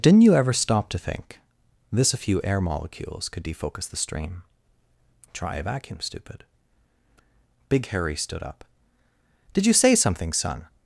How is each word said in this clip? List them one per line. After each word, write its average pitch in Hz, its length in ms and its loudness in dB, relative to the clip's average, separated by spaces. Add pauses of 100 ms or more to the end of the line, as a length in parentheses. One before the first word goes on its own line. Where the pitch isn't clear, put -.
"Didn't 196 200 8
you 226 120 8
ever 131 180 2
stop - 380 0
to - 80 -6
think - 420 -10 (520)
this 127 200 2
a 123 60 -4
few 98 260 -2
air 98 160 -2
molecules - 720 -6
could 82 140 -10
defocus 78 440 -8
the - 80 -16
stream? 87 460 -8 (880)
Try - 260 -8
a - 60 -8
vacuum, 120 360 -10
stupid." - 440 -12 (1300)
Big 135 180 2
Harry 85 280 -4
stood - 260 -10
up. - 220 -14 (880)
"Did 202 140 0
you 233 60 4
say 254 200 6
something, 85 400 0
son?" 80 320 -6 (200)